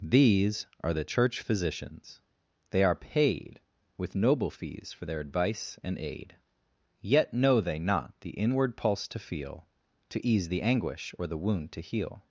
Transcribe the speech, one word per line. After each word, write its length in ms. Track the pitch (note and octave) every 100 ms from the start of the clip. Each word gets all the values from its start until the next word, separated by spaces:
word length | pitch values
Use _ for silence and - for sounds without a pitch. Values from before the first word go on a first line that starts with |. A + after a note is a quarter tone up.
"These 600 | D#2+ B2 C3 G2 G2+ G#2+ - _
are 100 | E2
the 100 | D#2
Church 380 | D2+ - B2+ -
Physicians: 800 | - G#2 F2 - - D#2+ - - _ _ _ _ _
they 120 | F#2+
are 120 | F#2+
paid 640 | E2+ - D3+ D3 F2 - - _ _ _ -
With 160 | F#2
noble 340 | G2 A2+ C#3+ F2+
fees 420 | - D#2+ - -
for 140 | -
their 140 | D#2+ D#2+
advice 580 | D2 E2+ F2+ A2 - -
and 120 | - F#2
aid; 380 | D2+ C2 - - _ _ _ _ _ _
Yet 340 | G2 C#3+ -
know 260 | A#2+ C3+ B2
they 160 | F2 D#2
not 420 | F2 F#2+ B1 _
the 100 | F#2
inward 440 | - A2 C3 C3
pulse 320 | - A2 G2+ -
to 100 | A2
feel, 480 | - D#2+ C#2 D2+ _ _ _ _ _
To 160 | A2+
ease 240 | B2 G#2+ E2+
the 140 | E2+
anguish, 500 | G#2 B2+ D#2+ C2+ - -
or 80 | E2+
the 100 | D#2+
wound 340 | F#2+ G2 D2+
to 80 | -
heal. 380 | - - F2+ - _